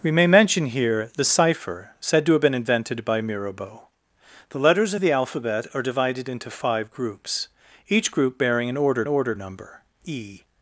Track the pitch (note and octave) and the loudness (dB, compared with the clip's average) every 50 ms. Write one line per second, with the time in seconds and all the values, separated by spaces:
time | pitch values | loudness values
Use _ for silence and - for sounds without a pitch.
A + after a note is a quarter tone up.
0 | - D#3+ D#3 E3+ F3 F3 F3+ G#3 A3 G3 - F3+ D#3 B2+ A2+ C3 B2 A#2 A2+ G#2+ | 0 2 4 4 6 8 8 6 6 6 2 -2 -2 -2 -2 0 0 0 0 0
1 | G#2+ A#2 _ - C3+ - - - E3 E3 E3 - - - F2 F2 G2 - _ _ | -4 -6 _ -2 -2 2 4 4 4 4 2 0 -6 -10 -10 -10 -12 -20 _ _
2 | - - - D#3+ D3+ E3+ D#3+ D3 D3 C#3+ C3 B2 A#2 B2 B2 A#2 A2+ - B2+ A2+ | -4 0 0 2 4 4 4 4 4 2 2 0 0 0 0 0 0 -4 -8 -6
3 | A2+ - A2+ A2 A2 A2 G#2 G2+ G2+ G2+ F#2+ G2 G2 G2 A2 A2+ - _ _ _ | -2 -2 -2 -2 -2 -4 -6 -6 -6 -8 -8 -10 -12 -12 -12 -20 -20 _ _ _
4 | _ _ _ _ _ - - - - _ - C#3 C#3 D#3 E3+ F#3+ A3 G3 G3 G3+ | _ _ _ _ _ -20 -20 -20 -20 _ -6 2 4 4 6 4 2 0 0 0
5 | F#3+ F3 C#3+ C3 B2+ - - D3 A#2 A#2 G#2+ A2 A2+ - - C#3 B2 C3 A#2+ C3 | 2 2 2 2 0 -2 -4 -6 -4 -2 -2 -2 -4 -4 -6 -6 -4 -2 -2 0
6 | C3 C3 B2+ C3 B2+ C3 B2+ A#2 - B2 - - - B2+ A2+ A2 A2 A2 _ - | -2 -2 -2 -4 -8 -8 -10 -10 -10 -14 -12 -6 -4 -2 -2 -2 -4 -6 _ -8
7 | B2+ A2+ G2+ - - - - - - - _ _ _ _ - _ _ - G3+ A3 | -6 -6 -8 -10 -12 -10 -8 -8 -10 -12 _ _ _ _ -20 _ _ 0 0 0
8 | A3 - - D#3+ C#3 C3 B2+ _ C#3 B2 A#2+ A#2+ A#2+ B2 B2 C#3+ D3 C#3 C3 B2 | 0 0 0 0 0 0 0 _ 0 0 0 0 -2 -2 -2 0 0 0 2 0
9 | A2 C#3+ D3 C#3+ B2+ B2 A2 G2 F#2+ F#2+ F#2+ F#2 G#2 - - - _ _ _ _ | 0 0 0 -2 0 -2 -4 -6 -8 -12 -12 -14 -18 -20 -20 -20 _ _ _ _
10 | _ F3+ D3+ B2 G#2+ G2+ G2 F2+ _ _ _ _ | _ -10 -10 -10 -10 -12 -18 -20 _ _ _ _